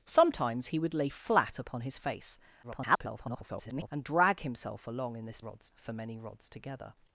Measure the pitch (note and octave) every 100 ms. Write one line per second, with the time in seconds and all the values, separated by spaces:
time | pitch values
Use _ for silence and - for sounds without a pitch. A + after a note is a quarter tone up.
0 | - - E4+ - B2 A#2 B2 D#3 D#3+ D#3+
1 | C#3+ - - G#3+ G#2+ - A#2+ B2 B2+ -
2 | C#3+ A2+ - - _ _ A#2+ A#2 A#2+ -
3 | A2 A2 A2+ A#2+ - G2 - C3 - D3
4 | C3 D#3 F#3 G3 C#3 A#2+ A2 G#2+ - A#2+
5 | B2+ A2+ A2 A2 A2+ G#2 - _ - A2+
6 | A2+ A2+ A2 - - A2 C3+ C3+ G#2 -
7 | _